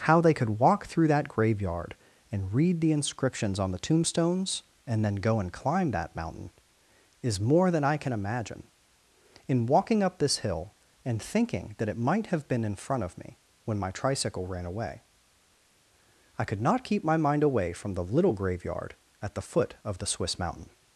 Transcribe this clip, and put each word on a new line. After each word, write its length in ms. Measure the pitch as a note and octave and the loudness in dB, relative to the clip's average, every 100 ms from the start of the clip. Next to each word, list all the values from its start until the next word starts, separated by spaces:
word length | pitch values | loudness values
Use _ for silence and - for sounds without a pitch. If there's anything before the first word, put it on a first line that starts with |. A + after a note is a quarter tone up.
How 140 | - E3 | 6 6
they 140 | E3 | 6
could 240 | D3 A2 G#2+ | 4 0 4
walk 300 | C#3 G3+ - | 4 4 0
through 220 | - D#3 | 2 4
that 180 | D3 - | 4 2
graveyard 640 | - A2 G#2 F#2+ E2+ - - - _ _ | 2 2 2 -2 -4 -8 -14 -20 _ _
and 200 | G2+ F#2+ | -6 -2
read 300 | A#2 E3+ E3+ | 2 2 2
the 100 | D#3+ | 2
inscriptions 680 | D3+ C#3+ - C3 - G#2+ F#2+ | 0 -2 -2 -2 0 -2 0
on 120 | F#2+ | -2
the 60 | F#2 | -2
tombstones 840 | - D#3+ E3 - E3+ F#3 F#3+ - _ _ - | 2 2 2 2 0 0 -2 -6 _ _ -4
and 180 | A2 | 0
then 80 | G#2 | 0
go 260 | G2+ A2 A2+ | 0 0 0
and 140 | F2+ | -2
climb 380 | - C3 F3+ E3+ | -4 -2 0 0
that 240 | G2 - | -2 -4
mountain 340 | - E2 - F#2+ _ _ _ _ _ _ _ | -8 -8 -10 -14 _ _ _ _ _ _ _
is 180 | B2+ F#2+ | -4 -2
more 300 | A2 D#3+ F#3 | 2 4 4
than 140 | E3 | 2
I 140 | C#3 D3 | 0 0
can 140 | C#3+ | -2
imagine. 520 | A2 G2 B2 A2 - - _ _ _ _ _ _ - - | -4 -2 -4 -6 -12 -18 _ _ _ _ _ _ -18 0
In 200 | C3 A#2 | 0 4
walking 340 | D#3+ G3 A3 | 2 4 2
up 160 | F#3 - | 2 2
this 220 | C#3+ - | 0 0
hill, 340 | A2 E2 - _ _ _ | -2 -4 -8 _ _ _
and 160 | C3 A2+ | -4 -4
thinking 540 | - G#3+ A#3 G2+ G2+ G#2+ | -2 -2 0 -4 -8 -4
that 120 | G#2 | -4
it 80 | G2+ | 0
might 300 | A#2+ G3+ G#3+ | 0 0 -2
have 200 | E3 - | -4 -2
been 160 | B2 | -2
in 120 | A2 | -2
front 280 | G2 - C3+ | -6 -4 -4
of 120 | F2+ | -4
me 220 | - - - _ _ | -8 -18 -20 _ _
when 140 | - G#2 | -4 -2
my 120 | F#2+ | -2
tricycle 560 | - C3 C#3 A2 G2 F#2 | -2 -2 0 -4 -4 -6
ran 180 | F#2 | -6
away, 380 | F2 G2 G2 - _ _ _ _ _ _ _ _ _ _ _ _ _ - | -6 -6 -8 -10 _ _ _ _ _ _ _ _ _ _ _ _ _ -6
I 80 | A2+ | -4
could 160 | G2+ | 0
not 220 | B2+ B3 | 0 0
keep 200 | - G#3 | 0 -2
my 140 | D#3 D#3+ | 2 2
mind 240 | D3 D3 | 2 4
away 320 | D3 B2 F2 | 4 2 0
from 200 | - G#2 | -4 -6
the 100 | F#2 | -4
little 280 | F2 C3 F#3 | 0 2 2
graveyard 600 | G2 F#2+ F2+ - E2+ F2+ - _ _ | 2 -2 -2 -4 -6 -8 -14 _ _
at 120 | G#2 | -8
the 80 | - | -6
foot 320 | - E3+ - - | -2 0 0 -4
of 140 | A2+ F#2 | -8 -6
the 80 | G2 | -6
Swiss 320 | - F2 - | -4 -4 -2
mountain. 320 | F2 D#2+ D#2 _ _ | -6 -6 -16 _ _